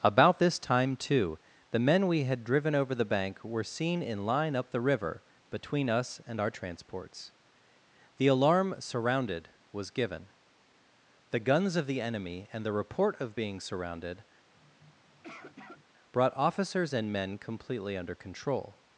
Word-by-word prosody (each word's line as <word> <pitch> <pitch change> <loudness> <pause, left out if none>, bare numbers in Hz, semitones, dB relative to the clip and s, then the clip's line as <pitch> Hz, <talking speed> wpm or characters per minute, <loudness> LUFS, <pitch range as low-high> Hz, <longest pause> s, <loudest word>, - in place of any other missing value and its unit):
About 175 - +8
this 175 -1 +5
time, 130 0 +2
too, 125 - +1 0.3
the 115 - +1
men 160 +11 +5
we 165 -4 +3
had 130 -2 -1
driven 145 +6 +2
over 135 -2 +2
the 120 -2 +1
bank 95 -2 -2
were 110 0 -3
seen 160 +11 -2
in 100 -4 -5
line 150 +5 +1
up 125 0 -3
the 125 - -1
river 135 -2 0 0.3
between 140 -4 -2
us 125 +2 0
and 115 -2 -8
our 105 - +1
transports. 90 -3 -11 0.9
The 135 - +4
alarm 160 +8 +5
"surrounded" 120 -8 -1 0.2
was 100 -2 -8
given. - - -3 1.0
The 120 - 0
guns 155 - +3
of 175 -4 +1
the 135 -1 -2
enemy 100 -4 -6
and 110 -1 -7
the 110 - -1
report 190 - 0
of 120 -6 -6
being 105 -4 -5
surrounded, 85 -1 -8 1.9
brought 130 +1 +3
officers 180 +2 +1
and 110 -4 -1
men 100 0 -3
completely 110 -2 -7
under 90 -1 -7
control. - - -6
125 Hz, 150 wpm, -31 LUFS, 105-145 Hz, 1.9 s, About